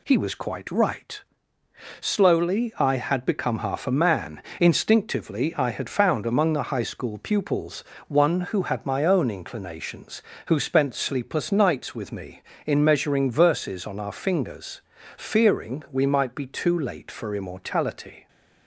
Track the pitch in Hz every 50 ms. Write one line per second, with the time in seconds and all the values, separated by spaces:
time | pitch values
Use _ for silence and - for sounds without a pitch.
0 | _ - 277 170 104 98 - _ - - 85 90 98 - 170 214 220 135 101 -
1 | _ - - - - _ _ _ _ _ _ _ _ _ _ - - - - -
2 | - - - - 196 180 170 165 170 170 190 220 247 220 - - 147 131 135 127
3 | - - 143 127 127 - 151 - - 123 110 104 - 101 90 - - 135 127 143
4 | 165 180 156 110 80 82 76 - - - - - 175 175 160 - - - 220 226
5 | 220 - - 117 - - 98 107 131 165 - - 131 123 110 - 123 - - -
6 | 202 190 147 113 104 117 117 139 156 165 156 147 120 - 143 127 113 - - -
7 | 135 113 104 107 - - 107 104 - - 131 101 82 85 - - - - - -
8 | - _ 143 143 143 156 175 180 180 - - 202 - - 135 120 - 135 135 139
9 | 147 175 196 185 151 117 104 95 85 - - 110 98 87 82 80 - - - 85
10 | - - - - _ - - - - - 165 143 - - - 160 147 135 - -
11 | - - 139 131 120 - - 156 - - 196 208 208 185 151 123 - - - 117
12 | 101 - - 95 78 71 - - _ - - - - - 147 147 147 156 151 143
13 | - 151 143 139 139 131 113 135 170 175 139 - - - 95 90 - 107 98 101
14 | 104 101 - - - 190 185 160 117 87 73 76 - - - - _ _ _ -
15 | - - - - - - - 220 233 214 151 87 - 107 120 151 - - 135 131
16 | 135 139 143 139 135 123 - - 139 131 - - - 170 175 170 147 104 80 78
17 | - - - - - 107 104 101 95 92 90 92 _ - 180 175 151 113 - -
18 | - - - - _ _ _ _ _ _ _ _ _